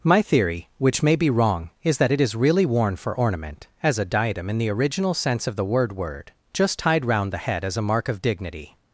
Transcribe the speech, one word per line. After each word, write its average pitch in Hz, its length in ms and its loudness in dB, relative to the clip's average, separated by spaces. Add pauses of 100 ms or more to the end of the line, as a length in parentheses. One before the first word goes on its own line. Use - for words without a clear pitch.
My 185 200 4
theory, 87 440 0 (120)
which 131 240 2
may 151 120 4
be 156 140 0
wrong, 107 400 2 (140)
is 160 160 0
that 123 120 4
it 139 80 2
is 120 140 2
really 151 320 4
worn 117 300 2
for 98 200 -6
ornament, 80 520 -2 (160)
as 135 160 2
a 101 60 0
diadem 98 440 -2
in 110 80 -2
the 113 120 0
original 143 440 0
sense 123 320 -2
of 113 100 -4
the 95 100 -2
word 110 300 0
word, 76 360 -8 (240)
just 190 240 0
tied 160 260 0
round 104 260 0
the 92 60 -6
head 90 300 -4
as 95 100 -4
a 113 60 -2
mark 107 260 0
of 104 140 -4
dignity. 85 560 -6 (160)